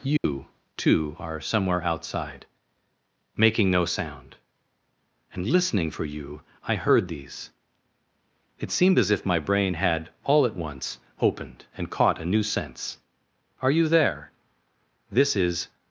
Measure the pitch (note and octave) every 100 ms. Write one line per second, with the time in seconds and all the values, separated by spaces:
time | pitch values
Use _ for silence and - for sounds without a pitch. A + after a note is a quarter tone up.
0 | C3+ D3+ D#2 C#2 - _ _ - D#3 F#2
1 | D2+ D2+ E2 D#2+ - A2 F#2+ F2+ E2+ E2
2 | - F2 D2 C2+ - _ _ _ _ _
3 | _ _ _ - A2+ A2 F#2+ F2+ E2+ -
4 | D#2+ C#2+ C2 - _ _ _ _ _ _
5 | _ _ _ F#2 F#2+ F3 F3 G2+ E2 -
6 | D#2 D2+ C#2+ D2 _ _ - G#2 - C3
7 | F2+ D#2 C#2 - - _ _ _ _ _
8 | _ _ _ _ _ _ G2+ - F#3 D#3
9 | F#2+ G2+ F#2+ E2+ D2+ G2+ F#2+ E2+ F#2 D#2+
10 | D#2+ _ - D3+ B2+ G2 D#2 C#2 - -
11 | _ - A2+ - C#2 B1+ - - F2+ -
12 | A2+ E2+ E2 A2 G#2 G#2+ D2+ - - -
13 | _ _ _ _ _ _ C3 D#3 D#3+ E3
14 | A#2 D#2 - _ _ _ _ _ _ _
15 | _ G#2+ C#3 G#2 F2+ E2+ - _ _